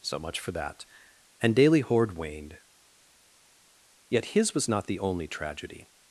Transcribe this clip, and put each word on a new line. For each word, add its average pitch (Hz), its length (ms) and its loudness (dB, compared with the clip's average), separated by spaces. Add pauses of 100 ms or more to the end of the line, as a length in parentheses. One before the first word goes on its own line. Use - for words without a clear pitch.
So - 160 -4
much 80 220 -6
for - 120 -6
that. 76 340 -6 (540)
And 113 160 4
daily 151 260 8
hoard 113 360 2
waned. 76 400 -10 (1500)
Yet 117 160 0
his 214 280 0
was 147 140 -2
not 104 200 0
the 95 120 -4
only 90 280 -2
tragedy. - 640 -10 (180)